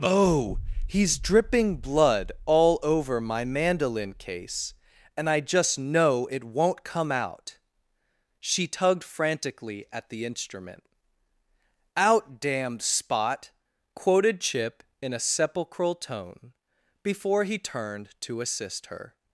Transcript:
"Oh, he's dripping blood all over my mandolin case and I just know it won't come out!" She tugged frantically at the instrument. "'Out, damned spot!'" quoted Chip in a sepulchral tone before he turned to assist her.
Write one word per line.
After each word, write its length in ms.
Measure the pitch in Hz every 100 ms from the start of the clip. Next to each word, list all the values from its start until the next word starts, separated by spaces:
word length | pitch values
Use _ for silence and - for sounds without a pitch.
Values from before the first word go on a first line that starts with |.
"Oh, 540 | 180 196 190 156 123 127 - - -
he's 320 | 196 190 -
dripping 580 | - 208 220 240 220 151
blood 540 | 127 147 147 107 90 - -
all 320 | 156 165 170
over 400 | 151 160 135 120
my 240 | 113 113
mandolin 680 | 123 139 170 180 135 110 101
case 600 | - - 90 92 - - - _ _ _
and 140 | - 156
I 120 | 151
just 360 | 135 180 170 -
know 480 | 135 160 160 123 127
it 120 | 135
won't 400 | 117 117 170 -
come 280 | - 170 156
out!" 480 | 127 101 85 - - _ _ _ _ _ _ _ _
She 260 | - -
tugged 380 | 175 - 185 185
frantically 840 | - - 156 156 139 - 113 101 101
at 180 | 117 _
the 160 | 113
instrument. 580 | 117 120 - 98 90 - _ _ _ _ _ _ _ _ _ _ _
"'Out, 440 | - 202 226 - 123
damned 420 | 143 135 131 117
spot!'" 680 | - - - 117 110 139 - _ _ _ _
quoted 460 | - - 190 214 185
Chip 440 | - 127 117 _ - _
in 100 | 131
a 80 | 120
sepulchral 760 | - - 156 180 165 - 175 175
tone 580 | - 113 87 - 123 _ _ _ _ _
before 400 | 202 196 196 202
he 140 | 202 214
turned 540 | - 127 107 104 104 _
to 180 | - 117
assist 460 | 120 - 98 - -
her. 300 | 87 - _ _